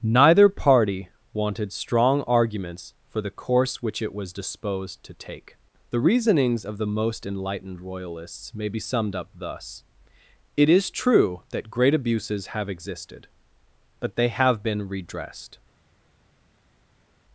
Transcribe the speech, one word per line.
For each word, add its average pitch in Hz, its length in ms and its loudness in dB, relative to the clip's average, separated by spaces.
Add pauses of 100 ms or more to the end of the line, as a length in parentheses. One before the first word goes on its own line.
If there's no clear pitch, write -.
Neither 151 460 6
party 107 600 2 (220)
wanted 104 400 -4
strong 127 520 2
arguments 104 720 -2 (180)
for 107 100 -4
the 98 80 -6
course - 540 0
which 110 180 -4
it 107 140 -4
was 98 180 -8
disposed 95 720 -6
to - 100 -18
take. - 440 -14 (340)
The 120 80 0
reasonings 151 680 4
of 104 140 -6
the 107 80 0
most 107 400 -2
enlightened 95 520 -6
Royalists 90 760 -10
may 107 120 -4
be 104 120 -4
summed 107 360 -2
up 90 200 -6
thus: - 480 -12 (760)
"It 147 120 4
is 185 200 4
true 120 600 2
that 107 180 -6
great 123 240 4
abuses 113 540 -2
have 104 200 -4
existed; - 600 -10 (720)
but 117 160 -4
they 120 140 2
have 120 340 -2
been 107 260 -4
redressed. - 680 -10 (1800)